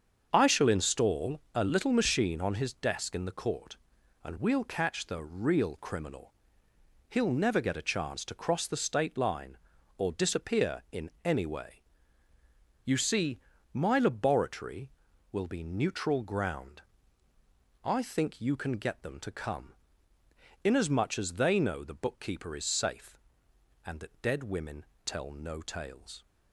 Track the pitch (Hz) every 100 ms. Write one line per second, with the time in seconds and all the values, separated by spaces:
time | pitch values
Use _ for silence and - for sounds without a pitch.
0 | _ _ _ 180 269 - 135 101 - -
1 | 113 76 92 151 _ 120 101 175 269 240
2 | 214 - 98 80 95 101 127 - 123 -
3 | - 90 92 - 120 76 - - _ _
4 | _ _ - 85 170 269 220 - 165 -
5 | - 85 78 90 123 175 92 69 - 87
6 | 76 67 - _ _ _ _ _ - -
7 | _ 247 214 127 220 214 110 78 - 101
8 | 76 67 - - - 170 - 156 - 143
9 | 156 - 120 76 67 - - _ _ -
10 | 95 80 185 - - 226 104 65 _ 90
11 | 78 _ 175 139 80 73 62 - _ _
12 | _ _ _ - _ _ _ _ - 131
13 | - 220 160 120 _ _ _ 127 185 262
14 | 240 113 135 135 80 - 62 71 135 _
15 | _ _ _ 101 90 87 82 92 165 -
16 | - 139 104 101 98 73 65 - _ _
17 | _ _ _ _ _ _ _ _ - 226
18 | 240 - 156 - 117 139 139 113 123 -
19 | - 67 - - - 78 64 - _ _
20 | _ _ _ _ - - 196 269 170 135
21 | 104 - 92 87 143 202 123 71 73 73
22 | - - - 87 87 73 - - 90 64
23 | - - _ _ _ _ _ _ - 82
24 | - _ 113 143 120 90 78 73 - _
25 | - 82 69 71 80 80 - 87 71 65
26 | - - _ _ _